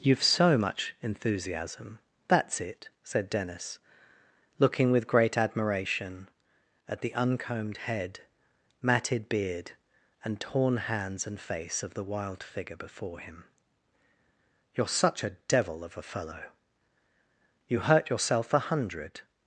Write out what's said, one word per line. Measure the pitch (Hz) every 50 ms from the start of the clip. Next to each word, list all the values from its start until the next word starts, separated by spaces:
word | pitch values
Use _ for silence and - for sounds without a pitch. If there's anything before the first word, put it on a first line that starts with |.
| -
'You've | 135 131 - -
so | - - - 175 180 151
much | 117 101 92 - - - - - _ -
enthusiasm, | 110 101 - - 113 104 95 90 95 85 80 82 82 - - 120 110 110 - _ _ _ _ _
that's | - 185 156 - - - -
it,' | 90 90 107 _ - - _ _ _
said | - - 113 98 98
Dennis, | - 104 95 87 90 90 - - - - _ _ _ _ - _ _ _ _ _ _ _ _ _ _
looking | - 139 131 - - 131 123
with | 123 123 113
great | - - 120 113 110 -
admiration | 120 110 107 - 113 110 107 101 95 95 - - - 101 92 92 92 98 - _ _ _ _ _ _ _ _ _ _ _
at | - 110 -
the | - 117 -
uncombed | 120 123 123 127 123 - - 120 113 107 107 101
head, | - - - 117 104 90 92 101 - - _ _ _ _ _ _ _ _ _ _ _
matted | - 123 123 120 - - 127 113 104 _
beard, | 113 107 98 92 87 87 87 - - _ _ _ _ _ _ _ _ _ -
and | 110 107 101
torn | - - - 135 131 131 123 113
hands | 107 - 113 107 98 98 95 95 -
and | 110 104 101
face | - - 98 82 85 82 - -
of | - 92
the | - 107 98
wild | 98 101 104 101 98 95 -
figure | - - - - 87 - 90
before | 90 - - - - 107 90 85 -
him; | - - 82 85 - _ _ _ _ _ _ _ _ _ _ _ _ _ _ _ _ _ _ _ _ _ _ _ _ _ _
'you're | - 117
such | - - - - 170 - - -
a | 101 92 _ _ -
devil | - 127 104 87 80 82
of | 85 82 - 87
a |
fellow. | - - - 101 82 80 78 - - - _ _ _ _ _ _ _ _ _ _ _ _ _ _ _ _ _ _ _ _ _ _ _
You | _ 123 107
hurt | 95 123 156 156 - -
yourself | 127 107 - - 127 117 117 - -
a | 147
hundred | - - 160 151 123 92 85 80 76 78 _ - - _ _ _ _